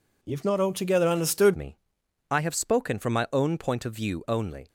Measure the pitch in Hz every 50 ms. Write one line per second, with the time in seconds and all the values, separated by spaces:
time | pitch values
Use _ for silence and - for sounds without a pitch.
0 | _ _ _ _ _ - 135 143 - 202 202 190 190 190 190 - 196 180 185 180
1 | 175 170 170 170 165 160 - - 202 202 190 - 71 67 - _ _ _ _ _
2 | _ _ _ _ _ _ 139 147 151 170 - - - - 226 254 254 - 123 101
3 | - 123 117 117 120 - - 135 139 151 170 160 - - 123 120 - 123 110 110
4 | 110 104 90 82 - - 117 113 110 95 73 69 - _